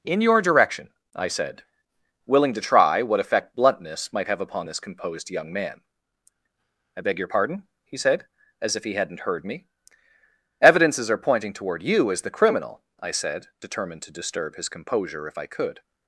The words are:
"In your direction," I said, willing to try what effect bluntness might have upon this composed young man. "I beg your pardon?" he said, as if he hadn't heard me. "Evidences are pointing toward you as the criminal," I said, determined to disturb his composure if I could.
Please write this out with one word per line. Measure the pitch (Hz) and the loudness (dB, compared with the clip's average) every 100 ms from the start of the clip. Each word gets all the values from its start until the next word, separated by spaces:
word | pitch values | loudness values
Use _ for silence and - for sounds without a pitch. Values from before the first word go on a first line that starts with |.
"In | 143 190 | -2 0
your | 226 226 | 4 4
direction," | 170 147 107 - - _ _ | 6 6 6 2 -14 _ _
I | - 90 | -6 -6
said, | - 71 - _ _ _ _ _ _ | -2 -6 -6 _ _ _ _ _ _
willing | - 139 143 | 2 4 4
to | 107 | -2
try | - 117 80 87 | 4 6 6 4
what | 120 104 | 2 0
effect | - 107 - | 2 0 0
bluntness | - 131 95 82 80 - | 2 2 2 -10 -10 -6
might | 107 | -4
have | 95 95 | -2 -4
upon | 92 98 | -4 -6
this | 78 - | -6 -10
composed | - 90 87 82 - | -12 -10 -8 -8 -8
young | 87 78 | -8 -6
man. | 95 87 - _ _ _ _ _ _ _ _ _ _ _ - | -8 -8 -10 _ _ _ _ _ _ _ _ _ _ _ -6
"I | |
beg | 98 92 | -4 -2
your | 90 | -2
pardon?" | 104 107 196 _ _ | 0 0 -4 _ _
he | _ 135 | _ -2
said, | 135 170 - _ _ _ | 0 0 -4 _ _ _
as | 110 110 | -6 -4
if | 110 | -4
he | |
hadn't | 98 87 87 - | -4 -4 -6 -6
heard | 85 | -6
me. | 90 151 _ _ _ _ _ _ _ _ _ _ | -6 -12 _ _ _ _ _ _ _ _ _ _
"Evidences | 147 170 160 135 113 | 6 8 2 2 -2
are | 104 | 0
pointing | - 120 104 | 2 0 -2
toward | 98 95 85 | -8 -6 -4
you | 120 214 113 | -2 0 0
as | 92 | -2
the | - | -6
criminal," | - 220 123 65 - _ _ | 2 2 2 -6 -16 _ _
I | 87 | -8
said, | - 82 76 - _ | -6 -6 -8 -12 _
determined | - - 92 80 | -10 -8 -8 -10
to | - | -16
disturb | 80 85 87 78 87 | -12 -8 -8 -8 -8
his | 85 | -12
composure | 87 78 117 90 78 76 | -12 -4 -4 -2 -8 -10
if | - | -12
I | 73 | -12
could. | - 139 - _ _ | -8 -8 -8 _ _